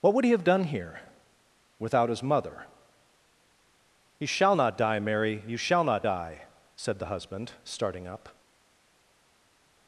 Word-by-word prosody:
What 200 - +6
would 265 -1 +4
he 240 - +5
have 230 -6 +4
done 185 +2 +5
here, 90 - -7 0.8
without 115 +1 +2
his 115 +1 -4
mother!" 145 +2 -1 1.5
'"You 150 - -5
shall 195 +7 +4
not 195 - +2
die, 110 -1 +1
Mary, 110 0 -1
you 115 +1 -6
shall 175 +7 +3
not - - 0
die;" 80 -4 -4 0.3
said - - -5
the - - -7
husband, - - -8
starting 90 0 -6
up. 90 - -15
115 Hz, 140 wpm, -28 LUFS, 105-175 Hz, 1.5 s, What